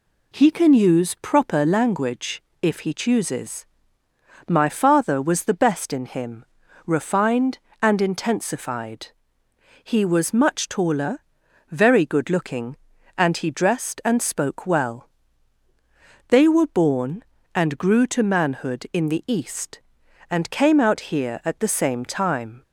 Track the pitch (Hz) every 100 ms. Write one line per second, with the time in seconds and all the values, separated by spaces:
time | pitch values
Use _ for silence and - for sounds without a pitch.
0 | _ _ _ - 294 - 339 262 196 165
1 | 180 - - 294 - 151 151 202 240 196
2 | 127 120 - - _ _ 170 147 160 147
3 | 240 247 180 120 117 - _ _ _ _
4 | _ _ _ - - 165 151 - 269 294
5 | 254 139 143 175 - 190 247 180 - 135
6 | 123 131 120 113 _ _ _ - - 156
7 | - 196 214 240 262 - _ _ 220 208
8 | 196 185 233 214 - 151 - 123 113 110
9 | - _ _ _ _ _ _ _ - 226
10 | 196 170 165 220 294 - - - 170 147
11 | 143 262 _ _ _ _ _ 151 220 254
12 | 156 147 131 175 - 123 117 143 _ _
13 | _ - 170 170 165 143 190 240 - -
14 | 233 233 - - 139 - 180 165 127 117
15 | _ _ _ _ _ _ _ _ _ _
16 | _ _ _ 247 311 320 320 - 160 131
17 | 127 185 _ _ _ 180 160 143 180 220
18 | 247 - 208 185 151 131 135 123 - 175
19 | 156 156 - 214 - - - - _ _
20 | _ _ - 175 170 - 285 311 220 202
21 | - 151 127 117 160 - 214 - 151 123
22 | 123 - 190 135 113 120 _